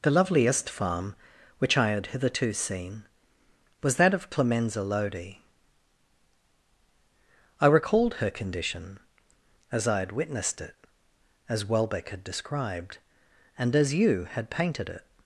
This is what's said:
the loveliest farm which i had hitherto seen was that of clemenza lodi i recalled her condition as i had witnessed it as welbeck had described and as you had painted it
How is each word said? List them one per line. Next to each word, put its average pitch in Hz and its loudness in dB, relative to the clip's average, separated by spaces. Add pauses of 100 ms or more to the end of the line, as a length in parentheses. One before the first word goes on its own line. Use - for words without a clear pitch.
the 151 4
loveliest 147 4
farm 92 -4 (440)
which - 2
i 117 4
had 104 -2
hitherto 123 -2
seen 95 -6 (800)
was 139 2
that 190 6
of - -10
clemenza 117 2
lodi 98 -4 (2250)
i 147 6
recalled 214 4
her 104 -2
condition 90 -8 (760)
as 113 -2
i 104 2
had 92 -4
witnessed 135 -4
it - -12 (760)
as 107 -2
welbeck 107 0
had 95 -12
described 95 -6 (600)
and 123 0
as 143 4
you 147 2
had 113 -6
painted - -2
it 87 -14 (220)